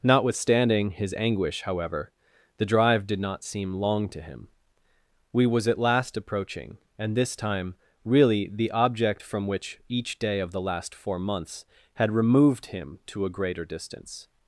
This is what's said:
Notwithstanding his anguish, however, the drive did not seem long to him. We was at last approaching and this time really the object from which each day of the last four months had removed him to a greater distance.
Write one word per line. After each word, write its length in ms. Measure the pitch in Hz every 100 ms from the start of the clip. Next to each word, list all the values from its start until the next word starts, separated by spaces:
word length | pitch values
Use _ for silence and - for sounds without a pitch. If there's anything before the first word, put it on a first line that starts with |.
Notwithstanding 880 | 127 131 120 - - 120 123 107 101
his 220 | 92 98
anguish, 460 | - 113 104 82 -
however, 500 | - 90 85 82 73 _ _ _ _ _
the 80 |
drive 400 | 104 110 117 113
did 140 | 101 98
not 240 | 98 98
seem 320 | - 104 95
long 340 | 95 101 107 101
to 120 | 76
him. 260 | - 64 - _ _ _ _ _ _ _ _
We 140 | 120
was 220 | 123 117 110
at 100 | 107
last 400 | 120 120 127 113
approaching 600 | - 104 95 - 58 107 _ -
and 180 | 110
this 200 | 110 127
time 400 | - 107 98 92 - _ _
really 460 | 113 135 131 107 98
the 200 | 104 113
object 520 | 113 123 113 110 101
from 260 | - 107 98
which 320 | 95 - - _
each 300 | 120 117 -
day 200 | 110 101
of 140 | 92
the 80 | 92
last 340 | 95 87 -
four 240 | - - 90
months 460 | 95 98 78 - - _ _
had 180 | - 110
removed 540 | 110 113 131 147 123 -
him 320 | 92 73 - -
to 180 | 107
a 60 | 95
greater 340 | 90 92 85
distance. 640 | 85 80 - - - - - _